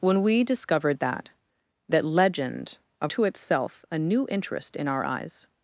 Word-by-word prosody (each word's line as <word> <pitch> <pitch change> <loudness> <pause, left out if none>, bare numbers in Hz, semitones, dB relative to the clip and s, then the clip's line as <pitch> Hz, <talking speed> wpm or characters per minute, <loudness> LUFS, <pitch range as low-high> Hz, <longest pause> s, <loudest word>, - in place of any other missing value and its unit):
When 190 +1 +4
we 220 +3 +5
discovered 160 - +1
that, - - -3 0.6
that 160 -1 +4
legend 160 -3 +1 0.2
of 150 - -2
to 220 +9 +1
itself 195 - -1
a 165 - -3
new 215 +12 +1
interest 200 -2 -4
in 145 - -3
our 135 -1 0
eyes. - - -6
180 Hz, 160 wpm, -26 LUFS, 150-200 Hz, 0.6 s, we